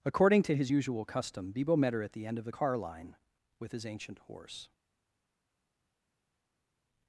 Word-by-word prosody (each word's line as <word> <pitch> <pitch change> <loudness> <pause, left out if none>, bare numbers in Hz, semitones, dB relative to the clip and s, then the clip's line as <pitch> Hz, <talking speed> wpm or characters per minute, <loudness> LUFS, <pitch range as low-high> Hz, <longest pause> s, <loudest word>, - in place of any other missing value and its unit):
According 195 +9 +6
to 160 -3 +1
his 140 -2 0
usual 130 -5 0
custom 105 -6 -6
Bibo 140 +10 +1
met 135 -5 +3
her 110 -2 -2
at 105 - -10
the 110 -1 -10
end 115 +1 -5
of 115 - -10
the 115 - -9
car 130 +2 -1
line 85 -5 -9 0.4
with 115 - -12
his 120 -2 -8
ancient 105 -2 -11
horse. - - -15
120 Hz, 160 wpm, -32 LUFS, 110-140 Hz, 0.4 s, According